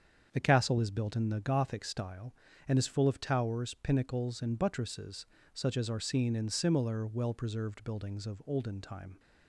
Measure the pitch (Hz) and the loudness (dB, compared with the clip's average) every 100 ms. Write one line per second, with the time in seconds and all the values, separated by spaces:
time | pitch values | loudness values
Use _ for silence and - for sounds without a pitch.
0 | _ _ _ 131 - 131 - 120 107 104 | _ _ _ 0 6 6 6 2 2 0
1 | 104 117 110 107 104 135 131 107 - - | -2 0 0 0 0 0 0 -4 -6 -6
2 | 92 92 117 - - - - 131 - - | -6 -8 -14 -14 -20 -14 2 4 4 4
3 | 139 127 - 131 113 117 123 - - 135 | 4 2 0 2 2 -2 -4 -6 2 2
4 | 127 127 123 117 117 113 190 - 113 - | 2 -2 -2 -2 -2 0 0 0 -6 -6
5 | 98 98 - _ - - 135 127 110 110 | -10 -12 -16 _ -18 -2 -2 0 -2 -2
6 | - 135 120 113 110 - 170 156 117 110 | 0 2 2 2 0 2 4 4 2 -2
7 | 110 113 120 113 117 110 110 104 - 107 | -2 -2 -2 -2 -4 -4 -6 -6 -8 -6
8 | 101 101 107 101 - 139 117 98 - 95 | -6 -6 -6 -8 -2 -2 -2 -6 -8 -12
9 | 95 92 _ _ | -12 -16 _ _